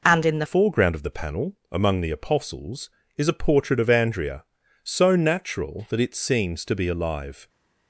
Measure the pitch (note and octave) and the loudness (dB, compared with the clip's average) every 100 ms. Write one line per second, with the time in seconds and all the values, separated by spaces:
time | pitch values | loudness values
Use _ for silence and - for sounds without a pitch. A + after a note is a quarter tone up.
0 | F3 E3+ D#3+ D#3 D3+ F3+ G#3 D3+ F2+ D#2 | 4 4 2 0 0 2 2 4 2 2
1 | D2 - D2+ D#2+ E3 - _ F2 G2+ F#2+ | -6 -8 -6 -4 -6 -8 _ 0 0 0
2 | E2 D2+ - D3+ - C2 D2+ B2+ - _ | -2 -6 -2 -4 -4 -12 -12 -12 -14 _
3 | _ - D3 - - C#3+ - A#2+ A2+ A#2 | _ -2 -2 0 2 2 2 0 4 4
4 | A2+ G2+ C#2+ C2+ _ _ _ _ - - | 2 -2 -6 -8 _ _ _ _ -10 2
5 | F#3 F3+ D#3 F3+ - - D2 F2 G#2 A2 | 4 6 2 0 -6 -6 -6 -8 -6 -2
6 | B2 - - B2 F#2 E2 - G2 F2 E2+ | -2 -2 -2 0 0 -4 -6 -2 -2 -2
7 | E2 D2 C#2 - - _ _ _ | -2 -4 -8 -14 -20 _ _ _